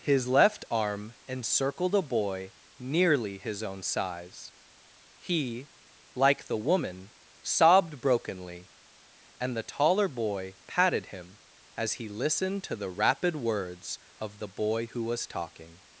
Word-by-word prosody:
His 135 -4 +3
left 205 +12 +5
arm 105 -1 -2
encircled 135 - 0
a 200 - +5
boy 100 - -3 0.3
nearly 135 - +2
his 100 +2 -6
own 95 -3 -7
size. 90 -1 -4 0.7
He, 140 -6 -3 0.5
like 135 +2 +4
the - - -1
woman, 105 - -1 0.3
sobbed 165 -4 +6
brokenly, 90 -8 -2 0.7
and 125 0 -3
the 115 - -5
taller 185 +8 +3
boy 100 - -4
patted 180 0 +2
him 95 0 -14 0.4
as - - 0
he 110 - -8
listened 170 - -1
to - - -5
the 100 -3 -6
rapid 130 - +2
words 100 -9 -4 0.2
of 105 -1 -9
the 105 - -6
boy 110 +4 -2
who 120 0 -5
was 120 +1 -2
talking. 85 +1 -9
115 Hz, 130 wpm, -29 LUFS, 95-145 Hz, 0.7 s, sobbed